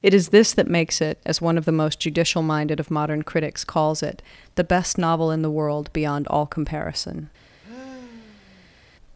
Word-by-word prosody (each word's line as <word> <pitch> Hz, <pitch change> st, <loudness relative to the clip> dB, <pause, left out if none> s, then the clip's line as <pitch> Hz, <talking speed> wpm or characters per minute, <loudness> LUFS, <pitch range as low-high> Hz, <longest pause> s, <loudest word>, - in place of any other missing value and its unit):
It 200 Hz, -, +7 dB
is 180 Hz, -3 st, +4 dB
this 210 Hz, +2 st, +7 dB
that -, -, +2 dB
makes 165 Hz, -1 st, +1 dB
it, 155 Hz, -, -1 dB
as 160 Hz, -, -1 dB
one 165 Hz, 0 st, +2 dB
of 160 Hz, -, -3 dB
the 165 Hz, -, +2 dB
most 155 Hz, -1 st, 0 dB
judicial 170 Hz, +1 st, +1 dB
minded 155 Hz, 0 st, -1 dB
of 155 Hz, -, -6 dB
modern 150 Hz, -1 st, -1 dB
critics 155 Hz, -1 st, -4 dB
calls 155 Hz, -1 st, 0 dB
it, 150 Hz, -, -6 dB, 0.3 s
"the 180 Hz, -, +2 dB
best 180 Hz, +2 st, +1 dB
novel 165 Hz, -2 st, +1 dB
in 160 Hz, 0 st, -1 dB
the 155 Hz, -, -1 dB
world 150 Hz, -1 st, -3 dB
beyond 145 Hz, -2 st, -2 dB
all 150 Hz, +1 st, +1 dB
comparison." 150 Hz, 0 st, -6 dB
155 Hz, 175 wpm, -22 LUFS, 150-165 Hz, 0.3 s, It